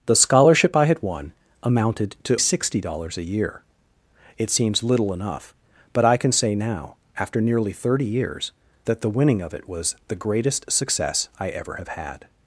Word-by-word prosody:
"The 115 - +4
scholarship 160 - +7
I 150 -1 +6
had 165 +1 +2
won 85 -8 -7 0.3
amounted 115 -4 0
to - - +1
sixty - - +2
dollars 80 +3 -8
a 85 - -6
year. 105 +5 -4 0.8
It 110 -1 -3
seems 110 -2 +2
little 115 -5 +1
enough, 90 -6 -8 0.4
but 120 -1 +3
I 120 +1 +6
can 130 +1 0
say 115 -4 +3
now, 105 - -5 0.2
after 115 - -2
nearly 115 -3 0
thirty 125 +7 -1
years, 120 +5 -4 0.3
that 115 -1 -2
the 110 - -1
winning 130 -3 +2
of 80 - -10
it - - -12
was 85 -1 -3
the - - -5
greatest 115 +7 -2
success - - +1
I - - -5
ever - - -9
have - - -12
had. - - -11
115 Hz, 180 wpm, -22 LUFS, 100-125 Hz, 0.8 s, scholarship